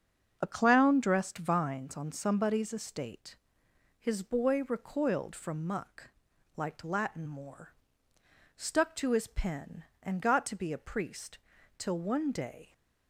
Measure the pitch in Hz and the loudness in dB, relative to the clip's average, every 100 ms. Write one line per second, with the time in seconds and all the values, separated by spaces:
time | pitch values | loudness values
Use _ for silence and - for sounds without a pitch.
0 | _ _ _ _ - - 233 254 277 285 | _ _ _ _ -6 4 8 8 8 6
1 | 208 190 - - 170 175 147 135 131 - | 4 2 0 -6 0 2 0 -4 -8 -8
2 | 151 - 208 202 214 220 220 220 - - | -8 -2 0 2 2 0 -2 -8 -8 -8
3 | 123 - - - _ _ _ _ _ _ | -8 -10 -18 -20 _ _ _ _ _ _
4 | - 208 185 247 247 277 262 233 - 294 | -4 -2 -2 0 2 2 0 -6 -4 -2
5 | 294 165 57 - - 156 165 202 - - | 0 0 -2 -10 -6 -4 -4 -4 -8 -20
6 | - _ _ _ _ - 156 - 160 190 | -20 _ _ _ _ -6 -6 -6 -4 -2
7 | 214 170 156 143 139 135 - _ _ _ | -2 -4 -8 -10 -12 -16 -20 _ _ _
8 | _ _ _ _ _ - - 311 311 - | _ _ _ _ _ -10 0 2 2 0
9 | 262 226 - - 190 143 - 170 - _ | 0 0 0 -2 -2 -4 -8 -16 -18 _
10 | - 185 233 262 262 208 170 147 - 226 | -6 0 4 2 2 -6 -4 -6 -6 -6
11 | 180 - - - _ - _ _ - 175 | -6 -8 -16 -18 _ -20 _ _ -4 -2
12 | 175 277 311 247 123 - - _ _ _ | 0 0 0 -2 -6 -10 -20 _ _ _